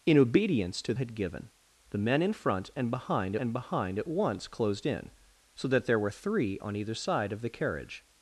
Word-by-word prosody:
In 160 -3 +8
obedience 120 - +5
to 120 - -1
had 125 -4 -3
given, 100 -5 -5 0.4
the 105 - -3
men 130 +10 +4
in 205 +3 +2
front 100 - -1
and 125 -4 -1
behind 110 -6 -1
and 120 -1 -1
behind 105 -5 -2
at 110 - -3
once 195 +5 0
closed 105 -3 -1
in, - - -2 0.5
so - - -3
that 130 -1 +3
there 115 -3 +4
were 100 -1 0
three 105 - -1
on 105 -1 -6
either 105 +2 -3
side 110 -2 0
of 105 - -9
the 115 - -3
carriage. - - -5
115 Hz, 205 wpm, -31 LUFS, 105-135 Hz, 0.5 s, In